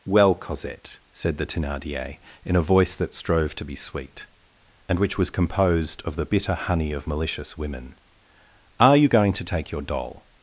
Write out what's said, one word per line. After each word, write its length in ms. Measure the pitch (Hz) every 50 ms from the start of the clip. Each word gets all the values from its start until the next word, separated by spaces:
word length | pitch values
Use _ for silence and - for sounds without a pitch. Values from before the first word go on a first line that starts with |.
| _
"Well, 280 | 98 95 104 101 98 90
Cosette," 640 | - - - 80 73 - 69 - - - - - - _ _
said 260 | _ - - 85 76
the 80 | 76 78
Thénardier, 720 | - - 85 76 71 71 69 69 76 71 65 65 67 71 _ - - - _ -
in 120 | 87 90
a 60 | 87
voice 340 | 80 80 95 95 92 - -
that 180 | - 90 - -
strove 400 | - - - 85 82 78 76 -
to 100 | - 82
be 100 | 71 71
sweet, 520 | - - - - 71 67 - _ - - _ _ _ _ _ _ _ _ _ _ _ _ -
and 80 | 92
which 200 | 87 101 98 -
was 120 | - 92 -
composed 720 | - - 85 82 - - 98 90 85 82 80 78 - - -
of 100 | - 73
the 100 | 82 78
bitter 320 | - 104 98 - - 90
honey 380 | - - - 90 82 78 76 73
of 160 | 71 -
malicious 500 | 78 73 76 80 78 - - 73 - -
women, 400 | 80 76 73 69 64 62 65 - _ _ _ _ _ _ _ _ _ _ _ _ _ _ _ _ _
"are 160 | 117 131 143
you 120 | 147 147 139
going 240 | - 110 104 101 95
to 100 | - 90
take 260 | - 92 82 78 -
your 120 | - 76
doll?" 440 | 71 - 71 67 62 60 - - _ _ _ _